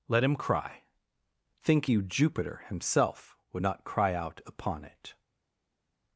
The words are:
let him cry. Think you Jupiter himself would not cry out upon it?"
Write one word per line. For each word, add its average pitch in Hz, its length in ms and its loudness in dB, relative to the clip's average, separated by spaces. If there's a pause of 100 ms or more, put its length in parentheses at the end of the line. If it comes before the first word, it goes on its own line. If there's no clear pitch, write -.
let 120 160 4
him 139 120 4
cry. - 480 -2 (720)
Think 151 320 2
you 110 160 2
Jupiter 90 680 -2
himself - 680 -2 (140)
would 90 120 -4
not 95 240 -2
cry 98 300 0
out 82 320 -6
upon 82 380 -6
it?" - 320 -18 (1000)